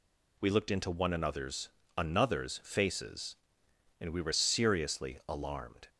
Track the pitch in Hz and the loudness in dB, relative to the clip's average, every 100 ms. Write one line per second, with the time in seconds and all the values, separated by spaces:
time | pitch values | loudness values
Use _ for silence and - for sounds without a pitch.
0 | _ _ _ _ 101 104 - 95 92 87 | _ _ _ _ 4 4 2 -2 -2 0
1 | 90 87 76 71 67 - - _ _ - | 0 2 0 -2 -6 -8 -10 _ _ -4
2 | 85 92 127 73 65 - - - 98 - | 0 2 2 2 -4 -8 -4 2 2 0
3 | 55 50 - - _ _ _ _ _ _ | -8 -10 -12 -12 _ _ _ _ _ _
4 | 87 85 80 - - - 113 92 71 - | -4 -2 0 2 2 4 4 4 2 -2
5 | 67 64 - 71 71 71 58 - - | -6 -8 -6 -4 -4 -6 -8 -16 -20